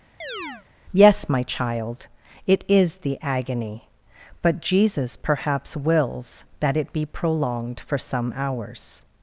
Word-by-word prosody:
"Yes, 205 -1 +8
my 130 -3 +2
child, 120 -1 -4 0.4
it 190 0 +4
is 190 -4 +4
the 140 -1 -3
agony, 125 -6 -4 0.6
but 170 -2 +2
Jesus 175 - +2
perhaps 145 +1 -1
wills 145 -5 0 0.2
that 150 0 +2
it 150 - -4
be 155 -1 -1
prolonged 125 -7 -2
for 140 - -3
some 120 -2 -3
hours." 130 -5 -5
140 Hz, 115 wpm, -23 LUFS, 125-160 Hz, 0.6 s, Yes